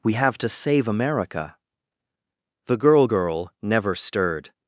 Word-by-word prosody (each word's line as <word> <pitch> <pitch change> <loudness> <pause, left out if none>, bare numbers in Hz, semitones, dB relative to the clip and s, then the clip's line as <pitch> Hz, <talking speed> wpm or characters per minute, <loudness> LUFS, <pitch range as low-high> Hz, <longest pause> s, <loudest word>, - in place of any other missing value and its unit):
We 110 - +1
have 130 +3 +1
to 115 - -2
save 145 +3 +1
America!" 110 - -3 1.1
The 125 - 0
girl 145 +1 +6
girl 90 -6 -2
never 105 -2 0
stirred. - - -3
115 Hz, 130 wpm, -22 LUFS, 95-135 Hz, 1.1 s, girl